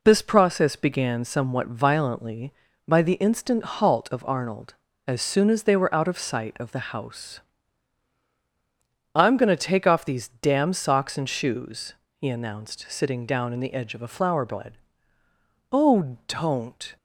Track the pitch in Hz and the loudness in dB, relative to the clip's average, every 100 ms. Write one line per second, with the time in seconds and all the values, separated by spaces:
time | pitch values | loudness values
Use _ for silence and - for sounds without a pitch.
0 | 214 214 - 214 185 - 151 - 147 135 | 6 4 6 4 4 2 0 2 -2 0
1 | 127 120 120 147 131 127 - 117 139 151 | 0 -2 -2 -2 0 -2 -4 2 2 4
2 | 135 117 113 113 131 _ _ _ - 160 | 0 -4 -8 -10 -12 _ _ _ 2 4
3 | 165 180 196 226 - 233 - - 208 117 | 4 2 2 0 0 -2 -2 0 2 2
4 | - 123 - 131 120 107 120 _ _ _ | -2 -6 -4 -4 -4 -10 -14 _ _ _
5 | - 123 - 196 202 220 214 196 185 160 | -6 -4 0 2 4 4 2 2 2 0
6 | 170 175 - 120 110 - 120 131 - 113 | 0 -4 -6 -6 -6 -10 -8 -8 -8 -10
7 | 120 - - - _ _ _ _ _ _ | -10 -16 -18 -20 _ _ _ _ _ _
8 | _ _ _ _ _ _ _ _ _ _ | _ _ _ _ _ _ _ _ _ _
9 | _ 156 196 254 220 165 - 190 185 165 | _ 4 4 6 4 2 2 2 4 2
10 | - 127 - _ 147 139 156 185 - 135 | 0 -6 -8 _ 0 2 0 -2 0 0
11 | 139 - 135 - 143 117 123 110 - - | 0 -6 -6 -2 -2 -4 -8 -14 -16 -20
12 | _ _ 139 120 117 104 107 - - - | _ _ -6 -4 -6 -8 -12 -14 -14 -6
13 | 143 123 117 131 120 120 131 131 113 113 | -4 -4 -4 -4 -2 -4 -4 -6 -8 -10
14 | 120 - 180 165 117 101 - - _ _ | -12 -4 -2 0 -4 -8 -10 -20 _ _
15 | _ _ _ _ _ _ _ 269 302 220 | _ _ _ _ _ _ _ 4 6 4
16 | 143 120 - - 160 131 117 _ - - | 2 -8 -10 -4 -2 -2 -4 _ -18 -16